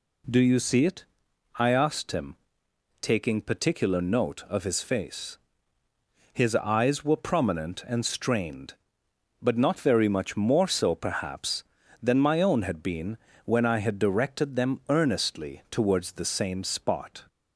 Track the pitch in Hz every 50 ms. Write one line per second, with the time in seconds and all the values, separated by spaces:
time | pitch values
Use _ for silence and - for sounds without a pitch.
0 | _ _ _ _ _ - 113 123 127 123 127 123 - - - 120 143 185 - -
1 | - _ _ _ _ _ _ _ _ _ _ - 120 123 123 127 147 151 - -
2 | - - - 87 73 69 - _ _ _ _ _ _ _ _ _ _ _ _ _
3 | - - 117 107 - 120 110 107 - - 110 - - 160 170 - - 98 92 87
4 | 87 90 107 123 104 73 71 - - - 98 101 - 98 87 - - - 131 113
5 | 85 65 - - - - - _ _ _ _ _ _ _ _ _ _ _ _ _
6 | _ _ _ _ _ _ _ - 123 113 104 - - 101 107 110 117 135 143 -
7 | - 147 156 - - - 185 170 135 104 87 80 78 82 90 - - - 123 120
8 | 117 - - - - - 123 107 90 78 67 67 67 - - _ _ _ _ _
9 | _ _ _ _ _ _ _ _ - 123 113 117 127 160 190 - - 147 120 113
10 | 110 104 101 95 92 - - 104 101 113 135 165 190 175 - - 113 90 82 -
11 | - 104 95 - - 71 69 - - - - - - _ _ _ _ _ - _
12 | - 120 123 135 139 147 156 165 185 202 165 120 95 92 87 78 - 98 85 80
13 | 80 98 113 - _ _ - - _ - 113 117 117 117 117 110 101 117 101 98
14 | 110 101 95 107 131 139 _ - 151 143 131 123 123 131 131 - _ - 143 160
15 | 165 135 101 85 - - _ - 76 71 69 - _ _ - - 110 101 95 92
16 | 87 - - - 85 - - - 107 95 92 92 95 - - - _ - 92 71
17 | - - _ - - _ _ _ _ _ _